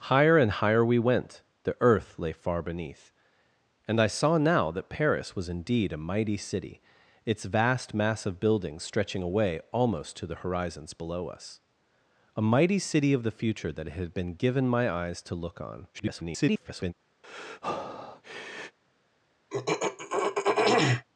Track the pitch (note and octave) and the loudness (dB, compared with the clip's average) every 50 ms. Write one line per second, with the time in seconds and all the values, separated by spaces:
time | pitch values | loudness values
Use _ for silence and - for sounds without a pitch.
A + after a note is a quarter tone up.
0 | - - C3+ C3+ D3 D#3+ E3 D#3+ B2+ G#2 F#2+ - G#2+ G#2 A2 A#2 A#2 A#2 A#2+ A#2+ | 0 4 4 6 6 8 8 6 6 4 2 2 2 4 4 4 4 4 4 4
1 | A2 B2 B2+ F#2+ - - - - _ _ _ _ _ F#2+ - _ A#2+ B2 A2 F2+ | 4 4 2 2 0 -4 -18 -20 _ _ _ _ _ -4 -2 _ 6 6 6 6
2 | - - - - E2+ D#2+ D#2 _ _ F#2 F2 E2+ D#2 E2+ E2 F2 E2 C#2 - - | 2 -6 -10 -6 -6 -6 -6 _ _ -2 -2 -2 -4 -4 -6 -6 -8 -8 -12 -16
3 | - - _ _ _ _ _ _ _ _ _ _ _ _ _ _ _ - A2+ A2+ | -20 -20 _ _ _ _ _ _ _ _ _ _ _ _ _ _ _ 0 2 4
4 | A2 G#2 - - - D3 E3+ D#3+ D3 D#3 F3 D3+ F2 D#2 E2 F#2 - _ - - | 4 2 2 0 2 2 4 4 4 4 4 2 2 0 -2 -6 -8 _ -4 0
5 | D3+ D3+ G#2 C#2+ - - - G2+ F2 F2 F2 F2 E2+ - A#2+ A#2+ G2+ E2 D#2+ D2+ | 0 2 2 0 -2 -6 -8 -6 -6 -4 -6 -6 -2 0 2 2 2 0 -2 -6
6 | D#2 E2 F#2+ G#2+ A2+ G#2+ G#2 G2 - - - F#2+ D2 - - - _ _ _ _ | -6 -4 -2 -2 0 0 -2 -4 -4 -4 -6 -6 -6 -8 -14 -18 _ _ _ _
7 | _ _ _ _ _ A#2 A2 - - G2 F2+ A2 A2+ B2 C3 B2 - - - G#2+ | _ _ _ _ _ -4 -2 -2 -2 0 2 2 4 4 2 0 -4 -4 0 0
8 | G#2 A2 A2+ - - G#2 F2+ F2 - G#2+ A2 G#2+ F2+ D#2+ D2 - - - - A2 | 2 2 0 -2 -4 -6 -4 2 2 4 4 4 0 -4 -8 -10 -14 -4 -2 -2
9 | G2 - - G2 F2+ F2 F2+ A2 A2 F#2 E2 D#2+ - _ - A#2 B2+ A#2+ G2 D2+ | -2 -2 -4 -4 -4 0 0 2 2 2 0 -4 -8 _ 0 2 2 2 0 -2
10 | C2+ - - - - D#2+ E2 - - F2+ F2+ F2+ F2+ F2 - D2 D2 - - - | -6 -10 -10 -10 -10 -10 -10 -6 -4 -4 -2 -2 -2 -4 -6 -10 -14 -16 -12 -10
11 | E2 D#2+ E2+ F2 F2 C2 G1+ - - - - _ _ _ _ _ _ _ _ _ | -8 -6 -6 -6 -6 -8 -10 -14 -16 -20 -20 _ _ _ _ _ _ _ _ _
12 | _ _ _ _ _ _ _ A2+ G#2+ A2 A#2 C3 E3 F3+ G3+ F#3+ - - - D#3 | _ _ _ _ _ _ _ 0 2 4 6 6 6 4 2 0 -2 0 2 2
13 | C#3+ C#3+ C#3 B2+ A2+ A2 - - A#2 A2+ G#2+ - - E2+ D2 D#2 D#2 D#2 D2 F2+ | 4 4 2 2 2 -4 -4 -2 -2 -2 -2 -2 -6 -6 -6 -6 -8 -8 -6 -6
14 | F2+ E2 - G2 F2+ F2+ E2 - B2 B2+ B2 C#3 C3 B2 B2 A#2+ B2 A2+ E2+ F2 | -6 -4 -4 -4 -4 -4 -4 0 0 0 2 2 2 2 2 2 0 0 -2 -2
15 | F2 F2 E2+ - - - F#2+ E2+ E2+ E2+ - - - G#1+ A1 A#1+ - _ _ - | -4 -6 -8 -10 -10 -8 -8 -6 -6 -8 -8 -10 -12 -12 -12 -14 -16 _ _ -8
16 | - G#2 - - E2 E2+ D#2 - D3+ C#3+ G#3+ - _ - - - G2 F2+ - _ | -6 -6 -6 -6 -8 -8 -2 0 2 2 0 0 _ -14 -10 -6 -6 -6 -6 _
17 | _ _ _ _ - - - - - - - - - - - - - - - - | _ _ _ _ -20 -18 -16 -16 -14 -16 -16 -10 -8 -8 -8 -6 -8 -12 -12 -14
18 | - - - - _ - - - - - - - - - _ _ _ _ _ _ | -16 -16 -18 -20 _ -18 -16 -14 -14 -14 -14 -14 -14 -16 _ _ _ _ _ _
19 | _ _ _ _ _ _ _ _ _ _ - C3 - - G#3+ - - - - - | _ _ _ _ _ _ _ _ _ _ -8 -6 -2 -2 -2 -2 -2 -6 -6 -8
20 | - - - - - - - G4+ - - - - A3 - - G#3+ D#3 C3 B2 A#2+ | -12 -4 -4 -2 -2 0 -2 0 0 2 2 4 4 4 4 4 4 4 2 0
21 | - _ _ | -2 _ _